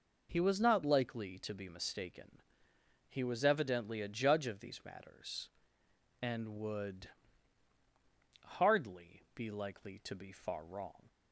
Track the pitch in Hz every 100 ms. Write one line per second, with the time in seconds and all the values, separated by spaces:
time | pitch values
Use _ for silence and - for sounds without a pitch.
0 | _ _ _ 170 185 196 233 214 143 143
1 | 127 120 98 92 - 101 95 85 - -
2 | 90 - 50 - _ _ _ _ _ _
3 | _ 135 123 117 143 147 135 123 104 113
4 | 104 107 135 156 131 98 - - - 90
5 | - - - - - _ _ _ _ _
6 | _ _ 123 117 110 104 107 104 101 95
7 | - - _ _ _ _ _ _ _ _
8 | _ _ _ - - - 185 214 117 90
9 | 85 - _ - 113 104 101 92 101 98
10 | - 95 95 95 - 82 82 95 95 -
11 | - _ _